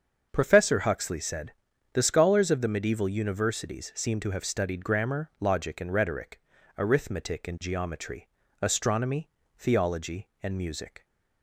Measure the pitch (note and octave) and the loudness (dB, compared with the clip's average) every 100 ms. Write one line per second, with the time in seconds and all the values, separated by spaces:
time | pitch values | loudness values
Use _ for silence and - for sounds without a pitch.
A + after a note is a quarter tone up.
0 | _ _ _ - C3 G3+ - G#2+ A2 F#2+ | _ _ _ -2 8 8 8 0 2 -2
1 | - E2 - D#2+ D2+ _ _ _ _ B2+ | -2 -6 -6 -8 -10 _ _ _ _ -2
2 | B2 D#3+ E3 G3+ F3+ C#3 A#2 G#2 G#2+ A2 | 2 6 6 6 4 2 2 0 0 2
3 | G2 G#2 G#2 F#2+ A2 - - C2 - - | 0 0 -2 0 0 -2 -8 -10 -10 -6
4 | - A2 G#2 F#2 - - F#2+ F#2 F2+ G#2+ | -2 -2 -2 -4 -4 -4 -4 -4 -2 -2
5 | A#2 C#3+ D#3 _ G2+ F#2 D#2 - F2 G2 | 0 -4 -8 _ 0 0 -2 -8 -2 0
6 | G#2 C#2 - - _ _ _ - G2+ C#3+ | 0 -2 -10 -20 _ _ _ -4 2 2
7 | - F2 - D#2+ - E2+ F2+ F2+ F2 D#2 | 0 -8 -6 -6 -6 -8 -4 -4 -4 -8
8 | - - - _ _ _ G2+ - A#2+ A2 | -10 -12 -14 _ _ _ -2 0 0 0
9 | B2 C#3+ - _ _ _ - A2+ F2 E2+ | 0 -4 -8 _ _ _ 2 4 2 -2
10 | E2+ F2 - _ G2 F#2+ F2 D2 - - | -6 -8 -10 _ -6 -4 -4 -6 -12 -16
11 | _ _ _ _ | _ _ _ _